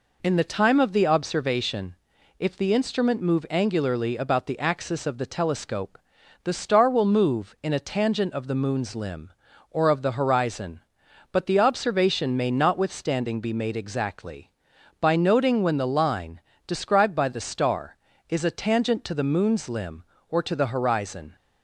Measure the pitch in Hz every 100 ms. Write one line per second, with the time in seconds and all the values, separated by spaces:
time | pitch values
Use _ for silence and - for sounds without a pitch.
0 | _ _ 180 180 160 - 214 277 254 196
1 | 170 156 - 160 135 123 - 107 95 87
2 | _ _ _ _ 180 - 196 226 262 -
3 | 240 233 175 165 151 165 208 175 139 120
4 | 117 117 131 131 - 127 151 175 - 165
5 | 151 123 135 - 165 139 - 104 98 -
6 | _ _ - _ - 180 - 214 254 254
7 | 202 208 180 117 101 - 156 143 - 196
8 | 214 214 190 139 131 135 135 135 117 113
9 | 101 80 80 _ _ - _ 156 160 143
10 | 131 120 135 127 123 - 92 82 _ _
11 | _ - _ 185 - 190 240 254 247 190
12 | 185 - 139 127 127 127 147 165 190 -
13 | - 131 120 113 113 113 110 110 101 117
14 | 104 - - 71 - _ _ _ - _
15 | 156 165 175 233 254 240 180 147 127 143
16 | 156 104 82 82 _ _ - 175 - 196
17 | 208 156 135 120 - - 139 92 73 _
18 | _ _ _ 165 165 - 214 226 247 226
19 | - 147 139 156 214 220 - 113 90 80
20 | - _ _ 165 - 147 131 127 123 113
21 | 101 92 78 - _ _